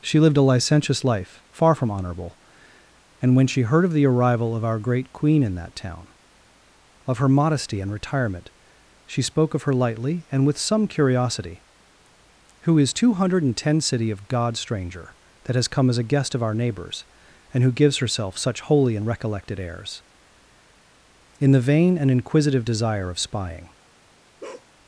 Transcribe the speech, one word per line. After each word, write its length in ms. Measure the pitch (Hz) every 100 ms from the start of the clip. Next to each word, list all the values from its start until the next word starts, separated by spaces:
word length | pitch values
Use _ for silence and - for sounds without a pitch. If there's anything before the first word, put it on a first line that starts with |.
She 180 | - 151
lived 180 | 160 143
a 40 |
licentious 640 | 135 127 - 151 - 135
life, 400 | 131 107 90 - _
far 240 | - 165
from 160 | 156 117
honorable, 460 | 101 90 85 87 - _ _ - - _ _ _ _
and 140 | 127
when 100 | 127
she 160 | 135 135
heard 240 | 110 156
of 80 | 185
the 140 | 156 139
arrival 480 | 123 123 120 117
of 100 | 113
our 140 | 113 113
great 340 | 110 123 127
Queen 300 | - 151 156
in 100 | 117
that 220 | 90 82
town, 320 | - 95 82 85 _ _ _ _ _ _ _ _ _
of 140 | - 120
her 100 | 135
modesty 500 | 139 156 147 - 104
and 120 | 98
retirement, 580 | 104 - 139 120 90 - _ _ _ _ _
she 160 | - -
spoke 320 | 127 - 156
of 100 | 147
Her 100 | -
lightly 520 | 127 123 110 127 175 -
and 160 | 135 139
with 100 | 143
some 300 | - 220 208
curiosity: 760 | - 135 127 123 - 90 87 _ _ _ _ _ _ _ _ _ _
"Who 180 | - 160
is 160 | 135
two 220 | - 240
hundred 280 | 185 185 180 139 110
ten 240 | 151 156
CITY 280 | - 127 113
OF 200 | 101 104
GOD 280 | 123 120 117
Stranger, 600 | - 107 90 90 - _ _ _
that 120 | - 123
has 100 | 117
come 220 | - 131
as 80 | 120
a 80 |
guest 280 | 110 143 131
of 100 | 127
our 120 | 113
neighbors, 500 | 110 120 92 85 - - _ _ _ _
and 120 | 127
who 80 | 127
gives 240 | 120 147 139
Herself 420 | 117 - 98 -
such 220 | 131 113
holy 340 | - 151 127
and 100 | 107
recollected 540 | 107 117 113 101 - 98
airs?" 440 | 90 87 101 - _ _ _ _ _ _ _ _ _ _ _ _ _ _
In 120 | 139
the 100 | 135
vain 380 | 123 151 175 180
and 100 | 135
inquisitive 540 | 127 - 156 147 135
desire 480 | 113 110 113 107 92
of 80 | 87
spying 520 | - 104 92 82 85 _ _ _ _ _ _ _ - - _ _